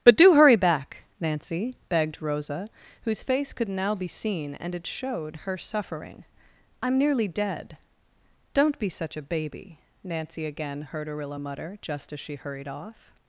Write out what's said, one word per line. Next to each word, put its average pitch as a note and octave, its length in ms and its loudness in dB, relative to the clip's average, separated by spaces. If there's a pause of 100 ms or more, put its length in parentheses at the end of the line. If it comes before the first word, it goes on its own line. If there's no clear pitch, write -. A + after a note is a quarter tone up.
"But A#3 140 10
do F4+ 160 12
hurry C#4+ 220 10
back, E3+ 480 0 (160)
Nancy," E3+ 560 -4 (120)
begged D#3 340 0
Rosa, D3+ 480 -4 (320)
whose A3 220 -2
face C#4 280 0
could A3 180 -4
now F#3+ 260 -2
be F#3 120 -6
seen D#3+ 480 -4
and F3 180 -6
it F3 140 -8
showed D#3+ 500 -6
her F#3 200 -6
suffering. F3 680 -8 (560)
"I'm B3+ 160 0
nearly C4+ 300 2
dead" F#3 500 -4 (760)
"Don't D4 260 4
be G3+ 100 -2
such - 280 -6
a D#3 40 -8
baby," D#3 580 -6 (240)
Nancy D#3+ 420 -6
again D3 380 -6
heard D3+ 240 -6
Orilla C#3+ 320 -6
mutter, C#3+ 440 -8
just - 300 -8
as D3 80 -10
she - 160 -10
hurried C#3 320 -10
off. D3+ 480 -14 (140)